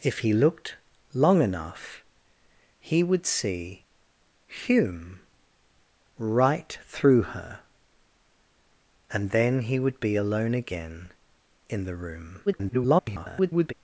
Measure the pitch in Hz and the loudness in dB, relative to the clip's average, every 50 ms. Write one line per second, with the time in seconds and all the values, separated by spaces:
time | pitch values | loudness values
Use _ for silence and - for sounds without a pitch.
0 | - 143 - - - 110 104 107 139 160 160 - _ - - - _ _ _ _ | -2 -2 -2 0 0 2 4 4 4 2 2 -2 _ -14 -16 -16 _ _ _ _
1 | _ _ - 127 139 170 196 175 135 101 92 85 80 85 - - - - - - | _ _ 0 2 4 6 6 4 4 2 0 -4 -8 -10 -12 -14 -16 -18 -18 -20
2 | _ _ _ _ _ _ _ _ _ _ _ _ _ _ _ _ - - 156 170 | _ _ _ _ _ _ _ _ _ _ _ _ _ _ _ _ -6 0 0 2
3 | 175 175 185 175 180 - - - - 104 92 87 85 90 92 - _ _ _ _ | 2 2 0 0 0 -2 -4 -2 -2 -2 -4 -4 -8 -10 -14 -16 _ _ _ _
4 | _ _ _ _ _ _ _ _ _ _ - - - - 247 247 160 98 87 82 | _ _ _ _ _ _ _ _ _ _ -16 -12 0 2 4 4 4 2 -2 -8
5 | 82 90 95 92 - _ _ _ _ _ _ _ _ _ _ _ _ _ _ _ | -12 -16 -16 -18 -20 _ _ _ _ _ _ _ _ _ _ _ _ _ _ _
6 | _ _ _ - 113 110 110 120 127 135 151 170 - _ - - - - - - | _ _ _ -6 -4 0 2 4 4 4 2 0 -6 _ -18 -18 -18 -16 -8 4
7 | - 143 131 120 98 - - 107 - - 90 - _ _ _ _ _ _ _ _ | 6 8 8 8 4 0 -8 -12 -12 -14 -16 -18 _ _ _ _ _ _ _ _
8 | _ _ _ _ _ _ _ _ _ _ _ _ _ _ _ _ _ _ _ _ | _ _ _ _ _ _ _ _ _ _ _ _ _ _ _ _ _ _ _ _
9 | _ _ - 104 101 95 113 113 117 120 127 131 117 113 131 131 131 135 131 _ | _ _ -4 -4 -2 0 2 2 2 2 2 0 -2 -2 -2 0 -2 -2 -2 _
10 | - 107 104 104 101 101 107 110 113 113 120 127 120 - 92 85 82 80 82 82 | -2 0 0 0 0 0 0 0 0 0 -2 -2 -4 -6 -8 -8 -8 -10 -14 -14
11 | 90 90 - _ _ _ _ _ _ _ _ _ _ - 120 104 95 92 87 87 | -16 -18 -20 _ _ _ _ _ _ _ _ _ _ -8 -6 -6 -6 -6 -8 -8
12 | 87 85 80 82 82 82 92 95 - 202 190 - 98 98 120 127 123 127 147 185 | -8 -10 -10 -12 -14 -16 -18 -6 -4 -4 -4 -2 -4 -2 -2 0 2 4 4 4
13 | - - 101 85 80 - - - 190 180 165 170 165 - - _ | 2 -2 -10 -10 -10 -10 -4 -2 -2 0 0 0 0 -2 -4 _